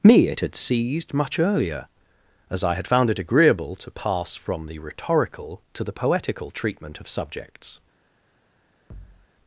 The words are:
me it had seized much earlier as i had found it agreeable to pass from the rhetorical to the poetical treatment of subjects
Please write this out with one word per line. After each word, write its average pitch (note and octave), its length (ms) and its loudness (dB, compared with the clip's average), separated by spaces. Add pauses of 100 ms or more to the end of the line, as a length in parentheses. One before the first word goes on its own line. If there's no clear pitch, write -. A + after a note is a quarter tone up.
me G3+ 260 10
it D2 100 -6
had - 160 -2
seized B2 580 -2
much C#3 240 -2
earlier A2+ 480 0 (640)
as F#2 140 -2
i F2 100 2
had F2+ 140 -4
found B2 260 2
it G2 80 -2
agreeable F#2+ 580 2
to - 140 -14
pass F2+ 460 -4
from D#2+ 300 -6
the D#2+ 120 -12
rhetorical F#2 840 -4 (120)
to - 100 -8
the G#2 100 -6
poetical B2+ 600 -4
treatment D#2 480 -8
of - 80 -12
subjects - 720 -10 (1700)